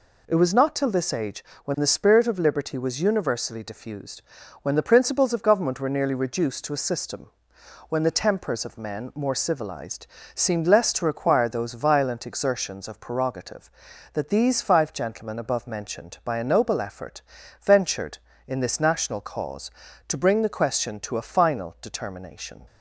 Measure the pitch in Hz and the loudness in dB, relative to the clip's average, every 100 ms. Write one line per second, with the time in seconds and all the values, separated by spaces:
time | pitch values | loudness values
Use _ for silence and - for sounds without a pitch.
0 | _ _ - 165 175 208 302 - 262 185 | _ _ -2 2 4 4 4 2 0 0
1 | - 123 107 - - - - 139 147 - | 0 -4 -4 -8 -18 -14 -6 0 0 2
2 | 202 220 233 185 156 147 139 131 127 127 | 6 6 6 2 2 2 -4 -4 -4 0
3 | 185 220 156 120 - 113 107 - 113 101 | 0 2 0 -2 -4 -8 -10 -12 -10 -10
4 | 98 - _ - - - 143 147 - 233 | -10 -16 _ -20 -20 -6 0 0 6 6
5 | 247 269 262 233 214 202 151 123 135 139 | 6 2 2 2 2 4 2 -2 -2 0
6 | 139 131 131 185 151 - - 143 - 175 | 0 0 -2 0 -2 -2 -8 -6 -4 -4
7 | - 98 - _ _ _ - - - 160 | -4 -10 -12 _ _ _ -20 -20 -4 0
8 | 160 - 214 190 - 117 117 - 107 101 | 0 2 0 0 -4 -4 -6 -8 -8 -6
9 | 123 151 139 131 - 143 104 80 80 - | -8 -4 -2 -2 -2 -2 -4 -8 -12 -14
10 | - - - - - 170 160 214 226 - | -16 -20 -16 -4 0 2 6 6 4 -2
11 | 165 - 170 139 120 117 117 117 147 147 | -2 -2 2 2 2 -2 -6 -2 2 4
12 | 131 117 117 - 139 123 - 98 98 - | 2 -4 -8 -4 -2 -2 -6 -10 -12 -14
13 | - 123 127 95 - - - _ - - | -6 -2 -2 -4 -14 -18 -18 _ -20 -20
14 | - - 143 208 240 247 - 175 156 - | -8 -6 0 2 2 0 2 4 4 -2
15 | 117 110 110 113 113 123 - 107 101 - | -6 -6 -10 -8 -4 -4 -4 -8 -8 -12
16 | 85 - - 117 120 185 240 160 101 - | -14 -12 -6 -4 2 2 2 -2 -4 -10
17 | - - _ - - - - 202 180 - | -14 -14 _ -20 -20 -8 4 4 4 -4
18 | 80 - _ _ - 131 127 - 156 165 | -6 -10 _ _ -8 -2 -2 2 2 2
19 | - 104 - - 76 69 - - - - | -4 -6 -6 -6 -6 -8 -14 -18 -20 -20
20 | - 143 180 208 220 - 147 - 120 107 | -6 2 2 4 0 0 0 0 -4 -8
21 | - 113 - - 170 127 85 - 110 - | -6 -6 0 2 4 2 -6 -12 -12 -10
22 | 110 92 92 - - 53 - _ | -10 -10 -14 -14 -16 -16 -20 _